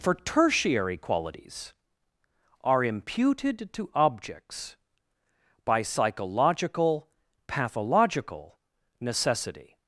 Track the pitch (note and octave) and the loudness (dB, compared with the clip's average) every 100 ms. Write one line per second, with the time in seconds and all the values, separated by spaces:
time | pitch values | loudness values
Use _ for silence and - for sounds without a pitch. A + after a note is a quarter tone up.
0 | F#3 F3+ - D4 E4 - F3 A#2 F#2 F2+ | 0 0 0 4 4 4 2 2 0 -4
1 | - F2 E2 D2+ - - - _ _ _ | -2 -2 -2 -10 -16 -14 -16 _ _ _
2 | _ _ _ _ _ _ - C3 B2 G#2 | _ _ _ _ _ _ 2 4 4 -2
3 | - - C4 C4+ C#4 A3+ G#3 - G3 C#3+ | -6 0 2 2 -2 -4 -8 -8 -4 2
4 | D3+ A2+ - D#2 _ - - - _ _ | 2 2 -12 -14 _ -14 -14 -18 _ _
5 | _ _ _ _ _ _ - A2+ G#2+ - | _ _ _ _ _ _ 0 0 0 0
6 | A2 G#2+ G2 G2+ D3 E3 E3+ - E3 D3+ | 0 0 -4 2 2 2 -4 0 0 0
7 | - _ _ _ - - A#2+ A2+ G#2+ F3+ | -6 _ _ _ -8 -4 -2 -2 2 4
8 | A3+ D3 - D2+ D2+ _ _ _ _ _ | 4 0 -8 -14 -16 _ _ _ _ _
9 | B2 A2+ C3+ A#2 - D2+ B1 _ | -4 0 0 0 -4 -10 -18 _